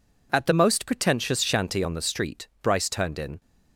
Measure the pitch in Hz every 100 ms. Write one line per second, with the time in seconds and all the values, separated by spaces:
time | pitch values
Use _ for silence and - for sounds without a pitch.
0 | _ _ _ 139 - 170 190 - - 240
1 | 190 123 - 131 - 113 92 101 90 82
2 | - - 87 - - _ 113 98 - -
3 | 90 76 73 80 _ _ _